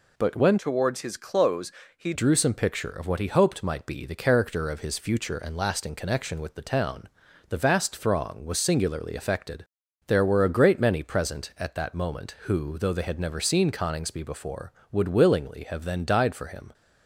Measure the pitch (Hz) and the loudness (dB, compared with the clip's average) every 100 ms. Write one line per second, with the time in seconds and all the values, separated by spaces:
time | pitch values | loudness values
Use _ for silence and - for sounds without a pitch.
0 | _ _ 104 127 151 208 151 127 131 127 | _ _ -2 4 4 4 2 2 2 0
1 | 123 - - 196 143 87 90 - - _ | -10 -12 -2 4 4 2 -6 -14 -20 _
2 | 165 160 - 156 143 113 98 - - - | -6 2 4 4 2 2 0 -2 -8 -8
3 | 87 87 101 170 196 - 90 78 - - | -4 -2 2 4 4 2 -4 -4 -6 -10
4 | - - - 123 117 85 78 76 78 - | -8 -2 4 4 2 -2 -4 -4 -6 -6
5 | - 113 - 76 80 82 98 95 78 76 | -2 -2 -2 -6 -6 -4 -2 -2 -6 -8
6 | 90 127 - 80 78 - - 131 82 - | -4 -4 -4 -6 -8 -10 -4 -2 -2 -6
7 | - _ _ - _ 87 135 185 - - | -16 _ _ -20 _ 0 4 4 0 -2
8 | 113 90 57 50 76 87 - 165 92 78 | 0 0 -2 -8 -6 -2 2 2 2 -2
9 | 80 - - 95 - 85 - _ _ _ | -6 -6 -2 -2 -4 -12 -14 _ _ _
10 | - 101 98 101 95 87 170 - 120 87 | 2 4 6 4 4 6 4 6 2 2
11 | - 95 80 76 - - 90 - 80 87 | -2 -2 -2 -6 -12 -8 -8 -4 -6 -4
12 | 87 - - - - 92 73 80 95 87 | -4 -6 -12 -12 -2 -2 -2 -2 -2 0
13 | 85 80 87 78 - 170 180 - 85 78 | -4 -4 -4 -2 0 2 2 0 -2 -2
14 | 78 82 78 - 80 - - _ _ 101 | -6 -8 -8 -8 -8 -10 -12 _ _ 0
15 | 90 95 180 98 69 - - 82 85 90 | 2 6 6 4 -2 -12 -8 -6 -4 -4
16 | 85 104 123 - - - - - _ _ | 2 2 2 -2 -12 -12 -16 -20 _ _